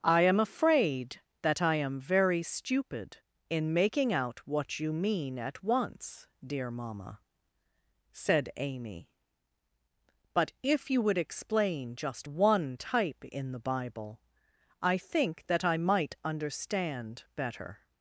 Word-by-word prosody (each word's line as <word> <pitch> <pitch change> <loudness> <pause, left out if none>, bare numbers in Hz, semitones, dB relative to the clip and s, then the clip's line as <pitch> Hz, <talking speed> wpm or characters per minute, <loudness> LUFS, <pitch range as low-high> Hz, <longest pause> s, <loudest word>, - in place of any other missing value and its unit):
"I 165 +1 +7
am 185 +3 +7
afraid 220 - +3 0.2
that 155 +2 +2
I 165 -2 +4
am 135 -3 -2
very 185 +4 +4
stupid 260 +10 -3 0.3
in 160 -1 0
making 215 - +3
out 125 -5 -2
what 150 0 -2
you 155 0 -2
mean 165 -7 -1
at 130 +8 -7
once, 240 +3 -2 0.2
dear 130 -3 -4
mamma," 110 -4 -9 0.9
said - - +2
Amy; 120 -9 -7 1.2
"but - - +2
if 290 +2 +2
you 260 -2 +4
would 210 -4 +2
explain 175 - -1
just 145 +2 -6
one 165 -4 +3
type 205 - -1
in 135 -2 -7
the 125 - -7
Bible, 115 -3 -5 0.6
I 180 +1 +4
think 190 - -1
that 175 +1 +1
I 165 -2 +4
might 175 -2 +2
understand 150 - -4
better." - - -7
160 Hz, 125 wpm, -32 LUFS, 130-195 Hz, 1.2 s, I